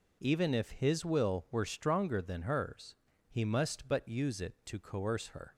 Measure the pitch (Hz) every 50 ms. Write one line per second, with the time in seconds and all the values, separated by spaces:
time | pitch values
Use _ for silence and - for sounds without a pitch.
0 | _ _ _ _ - 131 151 160 180 160 131 113 104 - - - 135 139 160 160
1 | 165 170 160 151 117 98 92 90 - _ - 117 104 - - - - 151 160 190
2 | 202 170 120 98 87 90 90 85 82 113 151 139 92 - - - - - - _
3 | _ _ _ _ _ _ - 120 113 107 110 127 160 - - - - 131 139 131
4 | - - 113 123 143 143 110 98 90 82 - _ _ - - 98 - - - 98
5 | 95 107 117 107 - - - 87 85 - _